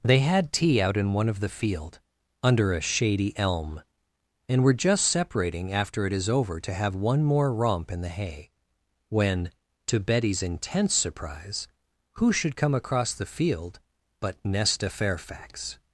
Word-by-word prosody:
They 130 +2 +7
had 170 +3 +3
tea 160 -10 +4
out 95 +2 +1
in 100 -1 +1
one 105 +2 +1
of 105 -3 -4
the 105 - -2
field 90 -8 -5 0.4
under 115 -7 +4
a 85 - -2
shady 100 +3 +1
elm, 80 -6 -2 0.7
and 130 0 +3
were 135 0 +7
just 190 - +3
separating 95 - 0
after 100 0 -1
it 95 - -2
is 95 +1 -1
over 115 -10 0
to 95 - -7
have 100 0 -2
one 120 +10 +1
more 145 -2 +3
romp 110 -8 -1
in 90 0 -6
the 90 - -6
hay, 85 -5 -9 0.6
when, 95 -5 0 0.4
to 115 - +2
Betty's 105 -3 +1
intense 180 - -1
surprise, 85 +5 -1 0.5
who 235 0 +3
should 165 -7 0
come 150 -1 +1
across 125 -1 0
the - - -7
field 115 - -3 0.4
but - - -5
Nesta 100 0 +1
Fairfax! 85 - -6
105 Hz, 160 wpm, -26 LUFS, 90-130 Hz, 0.7 s, They